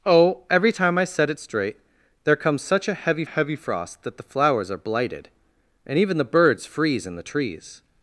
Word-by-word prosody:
"Oh, 175 -1 +6
every 195 +6 +5
time 180 -4 +1
I 185 - +4
set 165 -5 0
it 155 -1 -5
straight 150 0 -5 0.5
there 150 0 +4
comes 150 -3 -1
such 195 +1 0
a 210 - -1
heavy 165 -1 -1
heavy 155 0 -2
frost - - -7
that - - -10
the - - -16
flowers - - +2
are - - -6
blighted, 115 +2 -4 0.6
and 135 - -3
even 190 -3 +2
the 145 - +1
birds 165 +8 +4
freeze 145 - -1
in 90 - -10
the 85 - -12
trees." 140 - -6
155 Hz, 200 wpm, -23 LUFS, 145-180 Hz, 0.6 s, Oh